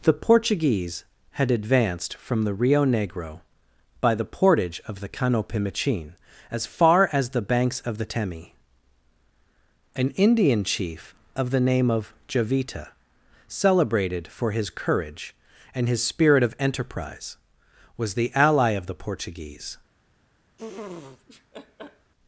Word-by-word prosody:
The 160 Hz, -, +6 dB
Portuguese 155 Hz, -, +2 dB, 0.3 s
had 135 Hz, -2 st, 0 dB
advanced 105 Hz, -7 st, +1 dB
from 115 Hz, -3 st, -3 dB
the 105 Hz, -2 st, -2 dB
Rio 140 Hz, +7 st, +3 dB
Negro, 90 Hz, -, -3 dB, 0.6 s
by 115 Hz, -2 st, +3 dB
the 115 Hz, +1 st, -3 dB
portage 155 Hz, -, +2 dB
of 100 Hz, -2 st, -9 dB
the 100 Hz, -, -8 dB
Cano 125 Hz, -1 st, -1 dB
Pimichin, 100 Hz, -, -3 dB, 0.4 s
as 115 Hz, -1 st, -4 dB
far 175 Hz, +7 st, +5 dB
as 135 Hz, -3 st, 0 dB
the 125 Hz, -2 st, -2 dB
banks 125 Hz, +3 st, 0 dB
of 115 Hz, -3 st, -6 dB
the 110 Hz, -, -3 dB
Temi. 85 Hz, -, -7 dB, 1.4 s
An 130 Hz, +1 st, 0 dB
Indian 195 Hz, -, +4 dB
chief 90 Hz, -4 st, -4 dB, 0.2 s
of 130 Hz, -2 st, -2 dB
the 135 Hz, -, +2 dB
name 130 Hz, -1 st, +3 dB
of 110 Hz, -2 st, -3 dB
Javita, 130 Hz, +1 st, -2 dB, 0.6 s
celebrated 110 Hz, -, +1 dB
for 115 Hz, +6 st, -4 dB
his 105 Hz, -1 st, -3 dB
courage -, -, -4 dB, 0.4 s
and 125 Hz, -2 st, -1 dB
his 120 Hz, -2 st, 0 dB
spirit 145 Hz, +3 st, +5 dB
of 120 Hz, +1 st, +1 dB
enterprise, 135 Hz, -2 st, -5 dB, 0.6 s
was 110 Hz, -5 st, -4 dB
the 120 Hz, 0 st, -1 dB
ally 140 Hz, -4 st, +5 dB
of 100 Hz, -4 st, -4 dB
the -, -, -7 dB
Portuguese. 75 Hz, -3 st, -10 dB
120 Hz, 125 wpm, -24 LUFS, 100-135 Hz, 1.4 s, The